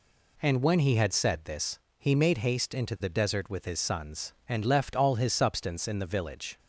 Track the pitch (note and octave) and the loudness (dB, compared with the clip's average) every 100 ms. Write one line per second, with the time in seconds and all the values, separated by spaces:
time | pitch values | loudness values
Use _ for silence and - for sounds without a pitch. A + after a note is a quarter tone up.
0 | _ _ _ _ D3+ B2+ C#3+ F3+ C#3 A2+ | _ _ _ _ 2 4 4 4 4 4
1 | G#2 - A#2 D#2+ D#2 D2+ - - _ _ | 4 2 0 0 -6 -6 -6 -8 _ _
2 | C#3+ C#3 D#3+ C#3 A#2+ B2 - C3 A#2 G#2 | 2 4 4 2 0 -2 -4 -4 -4 -2
3 | F#2+ E2+ G#2 G#2 F#2 F#2+ - E2+ - F2 | -2 0 0 -2 -4 -6 -4 -4 -2 -4
4 | D2+ D#2 - _ - A#2 G#2+ C#3+ - B2 | -4 -10 -12 _ -6 -2 2 0 0 2
5 | C#3 A#2 A#2+ - A#2+ - - E2+ - G2+ | 2 2 0 2 0 0 -6 -6 -4 -4
6 | F2+ G2 D#2+ C2 - - | -2 -4 -4 -8 -12 -14